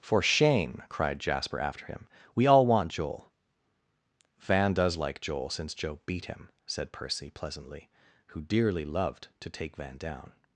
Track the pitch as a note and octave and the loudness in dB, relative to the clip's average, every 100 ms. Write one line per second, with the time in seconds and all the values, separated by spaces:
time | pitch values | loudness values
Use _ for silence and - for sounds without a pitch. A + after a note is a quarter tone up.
0 | - G#2+ - - D3+ B2+ C#2 - - - | 2 2 4 4 6 6 0 -6 -12 -2
1 | D2 C#2+ - C#2 - B1 C#2+ - - - | 0 0 -2 -2 -4 -4 -4 -4 -12 -14
2 | - - - - C3+ C#3 B2 A2 E2 - | -14 -20 -4 2 8 8 8 4 2 -4
3 | D2+ - - _ _ _ _ _ _ _ | -4 -6 -14 _ _ _ _ _ _ _
4 | _ _ _ _ - F#2+ G2+ F2+ F2+ E2 | _ _ _ _ 2 4 4 4 2 2
5 | D2 C#2 - C#2+ C2 - D#2 - D#2+ D2 | -6 -6 -6 -4 -4 -6 -8 -6 -8 -6
6 | - F2+ - - - _ - - C#2 - | -6 -6 -8 -14 -16 _ -10 -8 -8 -8
7 | C2+ - C#2+ - D#2 D#2 B1+ C#2 _ _ | -8 -8 -10 -10 -10 -10 -14 -16 _ _
8 | _ _ _ F2 D#2 A2 A2+ F2 D2 E2 | _ _ _ -12 0 2 2 0 -2 -2
9 | F2 - - _ - - D#2+ - C#2+ C2+ | -2 -4 -20 _ -14 -10 -10 -8 -12 -8
10 | E2 C2+ - _ _ | -8 -10 -14 _ _